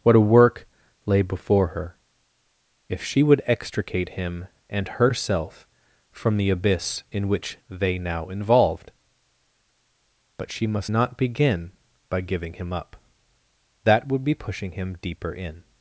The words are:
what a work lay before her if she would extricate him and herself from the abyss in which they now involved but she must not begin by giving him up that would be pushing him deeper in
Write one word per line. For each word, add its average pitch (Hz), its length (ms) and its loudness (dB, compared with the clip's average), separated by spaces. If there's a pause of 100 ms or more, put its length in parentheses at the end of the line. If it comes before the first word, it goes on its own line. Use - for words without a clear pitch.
what 117 120 6
a 113 40 10
work 117 480 6 (380)
lay 98 160 4
before 95 460 2
her 85 300 -10 (920)
if 92 140 -6
she - 200 0
would 147 220 6
extricate 98 640 -2
him 87 380 -8 (220)
and 101 180 -4
herself - 800 -2 (440)
from 107 260 -2
the 98 120 2
abyss 95 640 -2
in 101 160 -4
which 98 300 -4 (120)
they 92 280 -2
now 85 320 -6
involved 101 640 2 (1500)
but - 140 -12
she - 160 -4
must 104 240 -4
not 113 300 -2
begin 120 560 -2 (360)
by 92 120 -2
giving 87 340 -6
him 90 180 -8
up - 240 -8 (880)
that 110 240 4
would 135 140 -2
be 147 120 -2
pushing 95 380 -10
him 92 280 -8
deeper 85 320 -8
in 85 300 -12 (180)